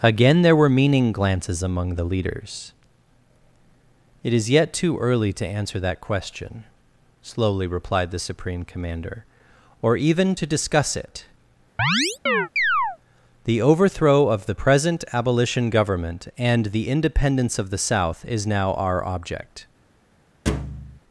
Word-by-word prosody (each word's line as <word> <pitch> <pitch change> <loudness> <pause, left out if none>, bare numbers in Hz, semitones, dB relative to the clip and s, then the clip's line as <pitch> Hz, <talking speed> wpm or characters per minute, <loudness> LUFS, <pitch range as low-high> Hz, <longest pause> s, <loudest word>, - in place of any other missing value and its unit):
Again 120 +9 +6
there 165 -2 +7
were 150 -1 +6
meaning 130 -2 +4
glances 95 -3 -2
among 90 -1 -3
the 85 0 -4
leaders. 95 +1 -6 1.5
"It 120 - -2
is 115 -1 +1
yet 155 +3 +4
too 170 -4 -1
early 120 -4 0
to - - -6
answer 100 -1 -6
that 90 -1 -4
question," 115 0 -8 0.6
slowly 100 -5 -2
replied 90 0 -3
the 90 - -7
Supreme 90 0 -7
Commander, 85 +4 -10 0.5
"or 115 +1 +2
even 185 +6 +2
to 170 - -5
discuss 150 -2 +1
it. - - -11 2.2
The 115 -1 0
overthrow 155 -2 +5
of 110 -4 -1
the 105 - -4
present 140 - +2
Abolition 120 0 0
government 95 -6 -1
and 120 -3 +1
the 110 +2 -4
independence 135 -3 0
of 95 - -5
the 100 - -4
South 85 -3 -1
is 110 -4 -4
now 100 -3 0
our 90 -2 -2
object." 90 -1 -9
110 Hz, 125 wpm, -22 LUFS, 95-135 Hz, 2.2 s, there